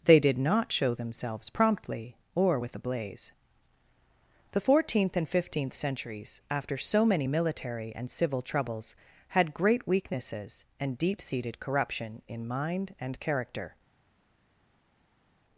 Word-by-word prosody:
They 165 -2 +12
did 140 -3 +3
not 200 - +2
show 125 -3 +3
themselves 115 -2 -3
promptly 185 - 0 0.2
or 180 -5 +3
with 120 0 -6
a - - -7
blaze. 120 -6 -3 1.2
The 200 - +1
fourteenth 220 - +4
and 165 -3 +1
fifteenth 155 -7 -1
centuries, 120 -7 -2
after 140 -1 -2
so 210 - +4
many 180 -12 +3
military 130 -7 -2
and 125 +2 -6
civil 140 -7 +3
troubles, 120 -4 -3 0.3
had 180 -5 +3
great 215 +9 +3
weaknesses 125 - -1
and 135 -3 -4
deep 190 +5 0
seated 120 -3 +1
corruption 120 -4 -2
in 115 0 -8
mind 170 +10 -3
and 130 0 -7
character. 140 -7 -4
135 Hz, 125 wpm, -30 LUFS, 120-180 Hz, 1.2 s, They